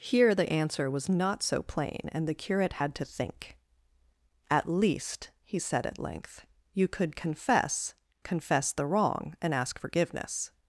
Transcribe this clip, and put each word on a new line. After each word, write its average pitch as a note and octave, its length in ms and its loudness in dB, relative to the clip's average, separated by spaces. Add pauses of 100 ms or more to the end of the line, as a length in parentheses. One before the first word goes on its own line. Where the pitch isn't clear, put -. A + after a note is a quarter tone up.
Here A#3+ 300 6
the F#3+ 180 2
answer D#3 380 2
was C3+ 180 -2
not F#3 360 2
so C3+ 180 0
plain, - 460 -2
and D#3+ 200 -2
the D#3 60 -2
curate F#3+ 480 0
had C#3+ 160 -2
to C#3+ 100 -4
think. - 540 -6 (920)
"At D3+ 220 2
least," - 600 0 (120)
he - 160 -6
said - 280 -2
at - 120 -4
length, - 480 -10 (280)
"you F#3+ 120 2
could E3 280 -2
confess - 800 -2 (280)
confess D#3 500 0
the C#3+ 120 -2
wrong, E3 560 0
and D#3+ 140 0
ask B2+ 240 -2
forgiveness." - 720 -4 (180)